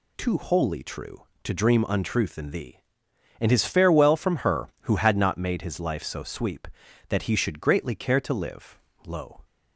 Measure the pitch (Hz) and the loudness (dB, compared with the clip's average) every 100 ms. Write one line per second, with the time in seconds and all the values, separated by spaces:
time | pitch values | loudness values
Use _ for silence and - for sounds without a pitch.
0 | _ - - 185 - 180 120 78 - - | _ -4 -2 -2 2 2 2 0 -8 -10
1 | - - _ _ - 87 110 117 110 101 | -12 -14 _ _ -6 2 4 4 2 0
2 | 90 120 98 - 73 82 65 _ _ _ | 0 0 -2 -4 -8 -8 -10 _ _ _
3 | _ _ _ _ 113 123 - 185 185 151 | _ _ _ _ 2 2 2 4 6 6
4 | 147 156 185 165 101 76 - _ - 98 | 6 4 0 0 0 -2 -6 _ -2 2
5 | 110 101 98 87 90 90 90 73 82 78 | 2 2 0 0 -4 -4 -6 -6 -6 -6
6 | - - 67 - 113 80 - - - - | -8 -10 -10 -6 -6 -6 -14 -18 -20 -20
7 | _ 98 - 107 - 78 135 190 135 107 | _ -4 0 0 -2 -2 0 0 -2 -8
8 | - 131 - 120 78 50 - - _ _ | -2 -2 0 -4 -4 -10 -20 -20 _ _
9 | - 82 67 - _ _ _ | -10 -10 -10 -18 _ _ _